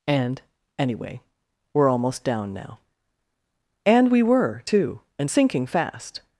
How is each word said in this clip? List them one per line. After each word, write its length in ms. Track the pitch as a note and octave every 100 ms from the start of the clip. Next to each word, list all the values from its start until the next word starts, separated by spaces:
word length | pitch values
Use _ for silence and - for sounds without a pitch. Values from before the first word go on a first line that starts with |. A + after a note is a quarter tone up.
| -
And, 340 | C#3+ B2 C3 _ _ _ -
anyway, 420 | C3+ G#2+ - - _ _ _ _ _
we're 160 | D3 C#3
almost 340 | B2 B2 -
down 300 | C3+ A2+ G2+
now." 260 | G2 - - _ _ _ _ _ _ _ _ _ _
And 260 | G3 A#3+ B3
we 120 | A#3+
were, 400 | A#3 B3+ D3 A#2
too, 360 | - G#3 C3+ F#2+ _ -
and 120 | C#3+
sinking 380 | - C4+ C#3 B2+
fast. 560 | F3 D3 A#2+ - - _